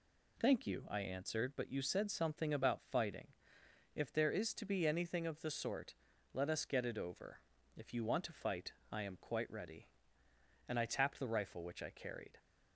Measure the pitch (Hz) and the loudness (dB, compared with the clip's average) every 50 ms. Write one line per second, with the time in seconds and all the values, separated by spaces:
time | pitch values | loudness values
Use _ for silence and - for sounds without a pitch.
0 | _ _ _ _ _ _ _ - - 262 269 - - - 92 98 - - - 104 | _ _ _ _ _ _ _ 4 6 6 6 6 4 -2 -2 -2 -2 -2 -2 -2
1 | 98 92 92 92 90 - - 110 120 135 - - 120 - 131 135 131 - - 190 | -2 -2 -4 -4 -4 -2 0 0 0 0 0 -4 -4 -2 -2 -2 0 2 0 0
2 | 214 202 - - 170 156 151 - 160 151 151 135 135 127 110 - - - - 123 | 0 0 0 0 0 0 0 0 0 0 2 4 4 2 2 0 -4 0 2 2
3 | 113 104 82 82 - - - _ _ - - - - - - - - _ - - | 2 2 -2 -6 -12 -14 -20 _ _ -20 -20 -20 -20 -20 -20 -20 -20 _ -4 -4
4 | 147 - - 156 156 151 110 175 226 220 - - 202 190 196 190 165 151 156 170 | -4 0 2 2 4 4 4 2 0 0 -4 -6 -2 0 0 4 4 4 4 2
5 | 175 170 - 170 165 165 151 - - 156 - - - 120 104 87 - - - _ | 0 0 -2 -2 -2 -2 -4 -4 -4 -4 -4 -2 -2 -2 -2 -2 -6 -10 -16 _
6 | - _ _ _ _ _ - 123 139 147 156 151 - _ 143 127 120 120 110 107 | -20 _ _ _ _ _ -2 0 2 2 2 0 0 _ 0 2 2 2 -2 -2
7 | 92 87 90 - - - - - - _ - _ _ - - - - - - 117 | -2 -4 -4 -8 -12 -14 -14 -16 -20 _ -20 _ _ -18 -14 -14 -10 -4 -2 0
8 | 113 110 127 170 - - 160 - - 110 98 90 - - - - - - 113 107 | 2 2 2 0 0 -4 -12 -4 -2 -2 -2 0 -4 -10 -16 -16 -12 -6 -4 -4
9 | 104 98 92 - - - 117 113 117 - 107 107 90 - 80 82 - - _ _ | -4 -4 -6 -8 -6 -2 -2 -2 -2 -2 -6 -8 -8 -8 -10 -14 -16 -20 _ _
10 | _ _ _ _ _ _ - - - _ - _ - - 123 123 117 117 - - | _ _ _ _ _ _ -20 -20 -20 _ -20 _ -6 0 2 2 2 2 2 2
11 | 135 143 - - 139 117 113 110 101 - - 90 85 87 85 - 78 80 78 - | 2 2 2 -2 -2 0 2 0 0 0 -4 -6 -6 -6 -6 -6 -8 -8 -8 -8
12 | - 95 87 85 - - - - _ _ _ _ _ _ _ | -8 -8 -8 -8 -10 -14 -18 -20 _ _ _ _ _ _ _